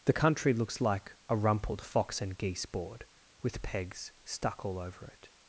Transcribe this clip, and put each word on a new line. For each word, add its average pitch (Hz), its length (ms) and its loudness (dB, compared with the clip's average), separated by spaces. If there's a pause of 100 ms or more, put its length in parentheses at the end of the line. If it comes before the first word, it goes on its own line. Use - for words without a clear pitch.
The 131 80 6
country 147 420 4
looks 113 260 0
like 101 360 0 (120)
a 113 80 4
rumpled 107 460 2
fox - 400 0
and 95 160 -4
geese 95 260 -2
board, 85 400 -6 (380)
with - 200 -2
pegs - 520 -6 (100)
stuck - 400 -4
all 92 160 -4
over 90 280 -10
it. - 220 -20 (200)